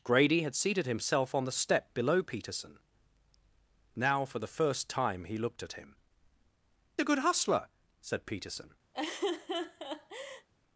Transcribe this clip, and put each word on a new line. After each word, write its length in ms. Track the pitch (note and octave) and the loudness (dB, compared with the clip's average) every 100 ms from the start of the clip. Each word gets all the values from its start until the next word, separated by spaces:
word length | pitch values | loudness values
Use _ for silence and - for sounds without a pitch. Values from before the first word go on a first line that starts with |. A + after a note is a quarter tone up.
Grady 380 | - B2 C#3+ E3+ | 6 6 8 4
had 140 | D#3 | 2
seated 300 | - G3 G3 | 0 0 0
himself 500 | C3 A2 - D3 B2+ | 0 -2 2 2 2
on 100 | C#3 | 0
the 60 | B2+ | -2
step 420 | - - F3+ - | -2 2 2 2
below 300 | - A#2+ F3+ | -2 2 2
Peterson. 560 | - A2 - - - D2 _ _ _ _ _ _ _ _ _ _ _ | 0 -8 -6 -8 -10 -18 _ _ _ _ _ _ _ _ _ _ _
Now 300 | - C3 C#3 | 0 2 2
for 140 | C3+ A#2 | 0 -4
the 80 | F#2 | -6
first 420 | - D#3 C3 - | 0 0 0 -4
time 360 | - B2 F#2 | 0 0 -2
he 120 | E2+ A2 | -6 -4
looked 240 | A#2 - | -4 -6
at 120 | F2 | -12
him. 220 | - - - _ _ _ _ _ _ _ _ _ - | -12 -16 -20 _ _ _ _ _ _ _ _ _ -2
"A 60 | |
good 140 | C#4+ C#4+ | 2 4
hustler," 500 | D#4 E4+ - C3+ - _ _ _ | 4 2 4 2 0 _ _ _
said 240 | - G2+ | -6 -6
Peterson. 480 | - G2+ - - - _ _ - D#4 - G4 D#4+ - E4+ E4+ _ C#4 D4+ _ A#4+ C5+ C5 _ _ _ | -4 -8 -8 -12 -14 _ _ -8 -6 -2 -4 -4 -6 -6 -6 _ -12 -12 _ -14 -14 -16 _ _ _